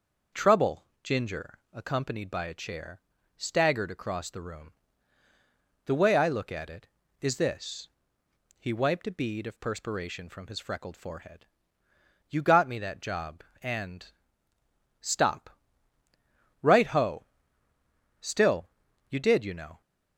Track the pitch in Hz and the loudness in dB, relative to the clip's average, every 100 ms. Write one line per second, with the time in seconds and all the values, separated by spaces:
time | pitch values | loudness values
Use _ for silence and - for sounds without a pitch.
0 | _ _ _ - 196 208 113 78 _ _ | _ _ _ 2 6 6 4 0 _ _
1 | - 135 117 90 - - _ 123 - 135 | -2 -2 -2 -6 -10 -18 _ -16 -4 -4
2 | 135 110 101 92 85 82 - 82 80 98 | -4 -8 -6 -6 -6 -8 -10 -8 -10 -16
3 | _ _ _ _ - 170 160 131 92 92 | _ _ _ _ -2 4 4 4 -2 -6
4 | - 90 - 95 87 80 78 _ _ _ | -4 -4 -6 -10 -12 -12 -16 _ _ _
5 | _ _ _ _ _ _ _ _ - 139 | _ _ _ _ _ _ _ _ -2 4
6 | 202 180 165 117 - 82 80 - _ _ | 6 6 4 0 -4 -8 -10 -14 _ _
7 | _ _ 139 127 151 - - - - _ | _ _ -4 0 -2 -2 -10 -12 -14 _
8 | _ _ _ _ _ _ 127 110 135 175 | _ _ _ _ _ _ -6 0 0 0
9 | 220 180 120 107 110 - 117 107 - 104 | -6 -4 -4 -4 -8 -8 -6 -6 -6 -6
10 | 87 - 87 - 92 104 - 92 92 85 | -6 -10 -12 -14 -12 -12 -8 -8 -10 -12
11 | 92 80 82 85 _ _ _ _ _ _ | -12 -12 -14 -20 _ _ _ _ _ _
12 | _ _ _ 151 151 165 139 117 101 - | _ _ _ 0 6 6 6 -4 -6 -6
13 | - 90 80 85 - _ 127 113 95 90 | -4 -4 -6 -12 -20 _ -6 -6 -6 -12
14 | - _ _ _ _ _ _ _ _ _ | -18 _ _ _ _ _ _ _ _ _
15 | - - 127 - - _ _ _ _ _ | -6 2 2 2 -14 _ _ _ _ _
16 | _ _ _ _ _ _ 139 220 156 151 | _ _ _ _ _ _ 6 6 6 2
17 | 110 80 _ _ _ _ _ _ _ _ | 0 -4 _ _ _ _ _ _ _ _
18 | _ _ - - 208 90 - _ _ _ | _ _ -8 4 4 4 -4 _ _ _
19 | _ 135 220 233 101 87 76 - _ _ | _ -2 2 2 0 -8 -12 -16 _ _
20 | _ | _